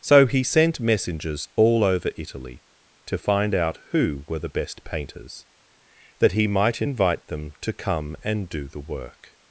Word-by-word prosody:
So 140 -1 +9
he 130 +1 +2
sent 160 +5 +3
messengers 80 - -1
all 115 0 +5
over 95 -3 +2
Italy 65 -2 -11 0.4
to - - -4
find 105 0 +1
out 85 -4 +1
who 70 -2 0
were 80 -1 -4
the 85 +1 -6
best - - -5
painters, 75 -3 -9 0.7
that - - +5
he 105 +2 +2
might 105 +3 +1
invite 100 -11 0
them 75 -1 -8
to - - -2
come 75 -1 -4
and 105 -4 -3
do 75 -4 -6
the 75 +1 -11
work. - - -11
90 Hz, 165 wpm, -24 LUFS, 75-110 Hz, 0.7 s, So